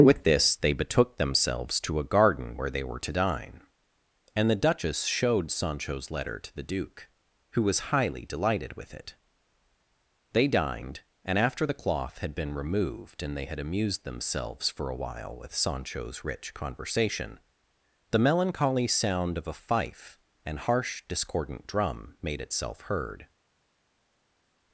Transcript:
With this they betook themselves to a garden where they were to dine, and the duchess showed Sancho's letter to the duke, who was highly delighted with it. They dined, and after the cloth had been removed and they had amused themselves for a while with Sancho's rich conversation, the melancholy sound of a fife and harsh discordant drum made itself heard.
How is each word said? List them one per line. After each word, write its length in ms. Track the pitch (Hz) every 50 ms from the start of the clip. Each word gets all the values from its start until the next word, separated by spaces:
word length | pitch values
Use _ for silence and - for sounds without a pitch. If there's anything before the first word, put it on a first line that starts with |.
With 220 | 147 131 143 - -
this 320 | 82 76 71 - - -
they 180 | - - 76 71
betook 440 | 67 73 - - - 123 - -
themselves 640 | - 78 69 67 - - 71 60 62 62 - - -
to 180 | - - 78 76
a 40 | 71
garden 540 | 67 - 101 110 107 82 62 62 58 58
where 160 | 60 67 69
they 140 | 65 67 67
were 160 | 62 60 64
to 120 | - -
dine, 500 | 76 90 92 95 78 60 52 - - - - _ _ _ _ _ _ _ _ _ _ _ _ _ _
and 120 | 107 110 113
the 140 | 113 101
duchess 400 | 123 156 165 - - 80 73 - -
showed 460 | - - - - 120 120 101 85 76
Sancho's 640 | - - 95 82 73 71 - - 71 67 65 -
letter 260 | 80 71 67 - 57 53
to 160 | - - _
the 80 | 76
duke, 460 | 69 - 92 98 82 - _ - - _ _ _ _ _ _ _ _ _
who 120 | - 123
was 280 | 110 101 92 - - -
highly 340 | - 139 123 87 65 62 58
delighted 500 | - 73 73 95 110 110 90 69 58 58
with 200 | - - - -
it. 220 | - - - - _ _ _ _ _ _ _ _ _ _ _ _ _ _ _ _ _ _ _ _ _ _ _ -
They 120 | 113 131
dined, 540 | 143 120 98 78 69 60 57 62 65 - - _ _ _ _ _
and 120 | 92 92
after 300 | 98 110 127 - - -
the 100 | 143 139
cloth 440 | - - 98 82 71 65 67 - -
had 160 | - 80 71
been 200 | - 78 73 73
removed 680 | 71 69 76 92 104 - 71 58 55 - - - -
and 120 | 85 73 71
they 120 | 69 67
had 120 | - 80 73
amused 460 | 73 76 87 101 110 104 95 - _
themselves 640 | 69 62 58 - - - 71 60 57 57 - - -
for 220 | - - 73 65
a 60 | 65
while 380 | 64 65 62 58 58 53 50 58
with 200 | 58 - - -
Sancho's 680 | - - 95 73 65 65 - - 69 58 58 62 - -
rich 280 | 73 - - - -
conversation, 880 | - - - 69 64 - - - - 117 113 101 - - 65 53 - - _ _ _ _ _ _ _ _ _ _ _ _ _ _
the 80 | - 95
melancholy 680 | 117 139 160 175 180 190 - - 147 135 131 127 123
sound 520 | 110 - - - 104 92 90 90 87 85 82
of 80 | 78
a 80 | 82 -
fife 640 | - - - 117 113 - 60 - - - - - _ _ _ _ _ _
and 140 | - 78
harsh 480 | 73 - - 120 127 123 - - - _
discordant 600 | - 92 - - - - 87 76 - 69 - -
drum 500 | - - 104 104 85 60 57 53 - - _
made 200 | - 80 73 67
itself 400 | 60 - - - - 57 53 -
heard. 460 | - - 104 85 65 58 - - - _ _ _ _ _ _ _ _ _ _ _ _ _ _ _ _ _ _ _ _ _ _ _ _ _ _ _ _ _